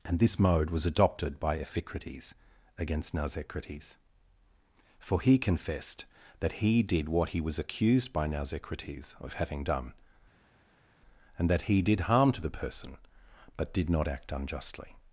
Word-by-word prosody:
And 85 Hz, -1 st, -1 dB
this 115 Hz, -, +5 dB
mode 85 Hz, -5 st, +5 dB
was 80 Hz, -1 st, -1 dB
adopted 75 Hz, -3 st, +2 dB
by 75 Hz, -1 st, 0 dB
Iphicrates 75 Hz, -, -6 dB, 0.4 s
against 80 Hz, -2 st, -3 dB
Nausicrates. 75 Hz, +1 st, -5 dB, 1.0 s
For -, -, -1 dB
he 130 Hz, +1 st, +8 dB
confessed 100 Hz, -, -1 dB, 0.3 s
that -, -, -1 dB
he 110 Hz, +2 st, +4 dB
did 85 Hz, -7 st, 0 dB
what 85 Hz, +1 st, +1 dB
he 85 Hz, -, -2 dB
was 80 Hz, 0 st, -2 dB
accused 125 Hz, +7 st, +2 dB
by 75 Hz, 0 st, 0 dB
Nausicrates 75 Hz, -2 st, -6 dB
of -, -, -10 dB
having 70 Hz, -1 st, -4 dB
done, 65 Hz, -3 st, -2 dB, 1.4 s
and 85 Hz, +1 st, +2 dB
that 90 Hz, -, +3 dB
he 100 Hz, -2 st, +4 dB
did 105 Hz, +4 st, +3 dB
harm 130 Hz, +4 st, +6 dB
to -, -, -7 dB
the -, -, -3 dB
person, -, -, -7 dB, 0.6 s
but -, -, -5 dB
did -, -, 0 dB
not 80 Hz, -3 st, +2 dB
act -, -, -7 dB
unjustly. 70 Hz, 0 st, -6 dB
85 Hz, 145 wpm, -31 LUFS, 75-105 Hz, 1.4 s, he